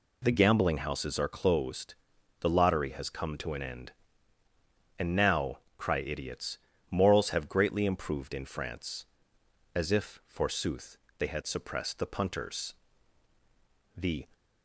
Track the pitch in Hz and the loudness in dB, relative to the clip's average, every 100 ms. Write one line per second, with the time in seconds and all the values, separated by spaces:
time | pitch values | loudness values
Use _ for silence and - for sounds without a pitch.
0 | _ _ 120 117 98 110 90 73 73 69 | _ _ 0 6 6 6 4 2 -4 -4
1 | 76 71 71 - 95 80 65 64 - - | -4 -2 -4 2 2 2 0 -8 -14 -18
2 | _ _ _ _ 85 87 87 82 69 67 | _ _ _ _ 0 4 4 4 -2 -6
3 | 69 - 80 73 85 71 65 62 62 _ | -10 -8 -8 -6 -6 -6 -8 -10 -16 _
4 | _ _ _ _ _ _ _ _ _ - | _ _ _ _ _ _ _ _ _ -4
5 | 85 92 101 80 69 69 _ _ - 71 | -2 4 4 4 0 -6 _ _ -2 -2
6 | 67 73 65 62 - - _ _ _ 90 | -2 -6 -8 -10 -12 -12 _ _ _ 6
7 | 98 104 101 85 78 95 101 104 101 92 | 8 8 4 -2 0 2 2 2 0 0
8 | - 73 67 67 67 - 64 60 - - | -2 -4 -4 -8 -8 -8 -8 -8 -12 -12
9 | - _ _ _ _ _ _ 87 82 104 | -14 _ _ _ _ _ _ -4 0 0
10 | - - _ - 73 - 90 65 - - | -2 -18 _ -4 -2 -2 -4 -6 -12 -20
11 | _ _ - 76 - - - 64 - - | _ _ -4 -4 -6 -8 -6 -6 -6 -6
12 | 90 - 95 82 - - - - _ _ | -6 -2 -4 -4 -8 -10 -12 -14 _ _
13 | _ _ _ _ _ _ _ _ _ - | _ _ _ _ _ _ _ _ _ -4
14 | 90 76 - _ _ _ | -2 -2 -8 _ _ _